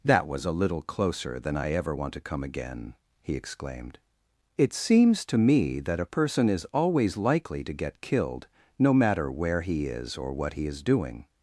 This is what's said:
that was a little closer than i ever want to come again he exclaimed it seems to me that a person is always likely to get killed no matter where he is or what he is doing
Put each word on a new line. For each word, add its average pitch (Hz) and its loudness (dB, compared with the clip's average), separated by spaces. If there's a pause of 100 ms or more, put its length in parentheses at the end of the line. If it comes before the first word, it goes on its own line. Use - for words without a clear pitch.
that 98 4
was 69 -6
a 90 0
little 85 -2
closer 78 -4
than 73 -4
i 73 -2
ever 80 -2
want 69 -6
to 73 -12
come 71 -8
again 64 -10 (260)
he 76 -6
exclaimed 62 -10 (580)
it 139 2
seems 233 6
to - 0
me 110 4
that 85 -2
a 87 0
person 143 0
is 92 0
always 147 2
likely 104 -2
to 80 -6
get 71 -6
killed 67 -2 (320)
no 135 6
matter 101 4
where 85 0
he 82 -2
is 62 -8
or 67 -6
what 73 -4
he 78 -4
is 71 -6
doing 73 -2 (180)